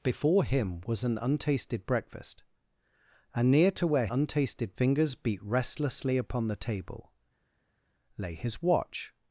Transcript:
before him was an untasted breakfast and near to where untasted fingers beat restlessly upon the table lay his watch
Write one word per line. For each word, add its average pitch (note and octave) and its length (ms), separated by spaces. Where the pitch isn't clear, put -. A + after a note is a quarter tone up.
before D#3+ 400
him G2 440
was A#2 160
an A#2 160
untasted C3 680
breakfast - 580
and B2 160
near D#3+ 200
to F3 140
where C#3+ 220
untasted C3 680
fingers C3+ 440
beat G#2 260
restlessly B2+ 760
upon A#2 280
the G#2+ 100
table - 560
lay F2 160
his A#2 280
watch - 520